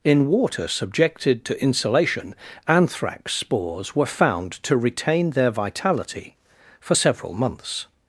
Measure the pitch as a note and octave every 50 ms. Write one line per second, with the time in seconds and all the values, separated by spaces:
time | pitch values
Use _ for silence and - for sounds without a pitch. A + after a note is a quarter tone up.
0 | _ D3+ C#3+ C#3+ C#3 C#3 F3 A#3+ B3 - - - F2 D#2+ - - - F#2+ - D3
1 | E3 D#3+ - - - C#3+ B2+ A#2 _ - A#2 - C3 C#3 B2+ - - A2+ A2+ D3+
2 | F3 - - - - - - _ - - - - _ - D#3+ F3+ F3 C#3+ - -
3 | A#2 F#2+ - - _ - - - - _ C#3 G#2+ F2+ E2+ E2 F#2 G2+ - - C#3+
4 | C#3+ C3 - - F3+ C#3+ F#2+ F2 F2+ F2+ - - - - D3 B2 A#2 B2 - -
5 | - D#3 D#3+ E3+ F3 E3 C3 C3+ B2+ B2 A2 A2+ G2+ G2+ - - - G3 F3 A#2
6 | - - - G2+ F2+ - _ _ _ _ _ _ _ - _ _ - - E3+ -
7 | - D#3 A#2+ - - E2+ E2 G2+ C3 A2+ - - - - - - - _ _ _
8 | _